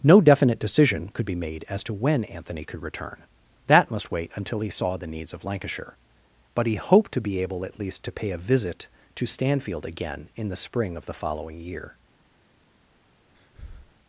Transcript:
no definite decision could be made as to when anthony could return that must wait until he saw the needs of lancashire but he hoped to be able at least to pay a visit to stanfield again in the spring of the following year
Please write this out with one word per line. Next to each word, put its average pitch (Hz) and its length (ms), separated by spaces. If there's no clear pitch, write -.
no 160 160
definite 135 380
decision 101 520
could 107 180
be 95 80
made 80 340
as 98 140
to 113 100
when 120 300
anthony 82 420
could - 160
return 78 400
that 160 240
must 107 180
wait 85 240
until 104 280
he 107 80
saw 92 280
the 85 80
needs 80 260
of 85 120
lancashire - 520
but 120 100
he 113 80
hoped 190 380
to 127 100
be 101 180
able 92 240
at - 140
least 98 280
to - 60
pay 101 200
a 87 60
visit 95 500
to 123 140
stanfield 131 580
again 78 480
in 107 160
the 92 60
spring 95 420
of 76 80
the - 80
following 78 460
year - 400